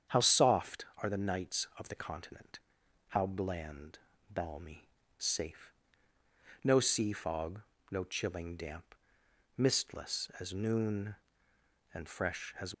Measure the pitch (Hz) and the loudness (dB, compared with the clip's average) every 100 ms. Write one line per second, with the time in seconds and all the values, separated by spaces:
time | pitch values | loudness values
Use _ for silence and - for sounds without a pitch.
0 | _ 127 - - 131 98 - - - - | _ 4 6 8 8 8 2 -12 -14 -4
1 | 104 98 101 92 90 - - - - - | -2 0 0 -2 -2 -6 -6 -10 -10 -8
2 | - 78 - - - - _ _ _ _ | -6 -8 -10 -18 -18 -20 _ _ _ _
3 | _ 104 95 95 95 87 78 73 76 - | _ 0 0 0 -2 -2 -6 -10 -14 -18
4 | _ _ _ 98 85 76 85 76 - _ | _ _ _ -4 -4 -6 -12 -14 -20 _
5 | _ _ - - 80 - - _ _ _ | _ _ -4 -2 -4 -8 -20 _ _ _
6 | _ _ _ _ - - 135 131 - - | _ _ _ _ -20 -2 6 6 6 2
7 | 104 101 - 80 80 104 - _ - 95 | 0 0 -2 -2 -2 -6 -14 _ -4 -4
8 | 92 - 101 87 85 87 80 78 - - | -2 -2 -2 -4 -8 -8 -8 -10 -14 -20
9 | _ _ _ _ _ - 131 - - - | _ _ _ _ _ 2 4 4 -2 -10
10 | - - - - 90 95 110 113 110 104 | -8 -8 -8 -10 -6 -2 0 2 2 0
11 | 101 104 _ _ _ _ _ _ _ 87 | -4 -10 _ _ _ _ _ _ _ -12
12 | 80 - 90 - - - 95 - | -10 -2 -2 -2 -10 -8 -8 -6